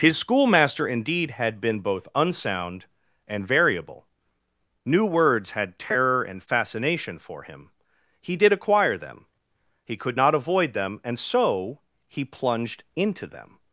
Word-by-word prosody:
His 160 0 +6
schoolmaster 170 - +4
indeed 155 +8 -2
had 115 -6 -4
been 115 -1 -1
both 95 -1 -4
unsound 95 - -2 0.4
and 105 -2 -7
variable. - - +1 0.8
New 175 - +2
words 165 - +2
had 100 -4 -5
terror 130 0 +1
and 95 -1 -12
fascination 120 - -2
for - - -15
him; - - -20 0.5
he 180 - -6
did 205 +2 +6
acquire 205 0 +3
them, - - -17 0.6
he 115 - -7
could 125 +2 -6
not 135 +4 +4
avoid 170 +4 0
them, 100 +2 -5
and 120 0 -6
so 145 - 0 0.3
he 140 - -7
plunged 120 -4 -4
into 195 +3 -3
them. - - -21
130 Hz, 140 wpm, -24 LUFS, 110-170 Hz, 0.8 s, His